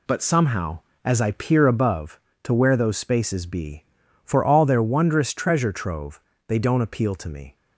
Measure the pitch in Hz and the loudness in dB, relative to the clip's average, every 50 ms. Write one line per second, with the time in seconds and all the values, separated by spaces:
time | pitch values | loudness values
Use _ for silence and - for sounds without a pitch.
0 | _ - 131 - - - 170 170 170 139 117 95 85 78 82 87 _ _ _ _ | _ -4 -4 -2 0 0 2 2 2 2 0 -2 -4 -4 -8 -10 _ _ _ _
1 | _ 123 123 113 117 104 104 _ - - 160 156 147 131 120 113 131 120 92 80 | _ -2 0 0 0 -2 -2 _ -2 2 4 4 6 4 4 2 0 0 0 -2
2 | 76 76 - _ _ _ _ _ _ - 120 117 131 131 135 120 117 110 101 - | -6 -12 -16 _ _ _ _ _ _ -2 0 2 4 4 4 2 2 0 -2 -4
3 | - - 127 120 110 - 98 92 85 85 92 90 78 73 73 76 _ _ _ _ | -2 -2 -2 0 0 -2 -4 -6 -6 -6 -6 -8 -8 -8 -12 -14 _ _ _ _
4 | _ _ _ _ _ - - 135 - 131 143 156 156 139 131 120 113 110 123 147 | _ _ _ _ _ -2 0 0 2 4 4 4 4 4 2 2 2 0 0 0
5 | 170 170 151 143 131 - - - - 175 170 147 123 107 92 - - 95 85 76 | 0 2 2 0 0 -2 -6 -4 -2 0 0 0 0 -2 -4 -4 -6 -6 -6 -6
6 | 73 71 73 - _ _ _ _ _ - 113 117 110 123 127 127 117 - - - | -8 -10 -12 -16 _ _ _ _ _ -4 -2 0 2 2 2 2 0 -2 -2 -2
7 | 113 104 95 - - 85 73 71 69 69 _ _ _ _ _ | -2 -2 -2 -4 -8 -10 -10 -10 -14 -18 _ _ _ _ _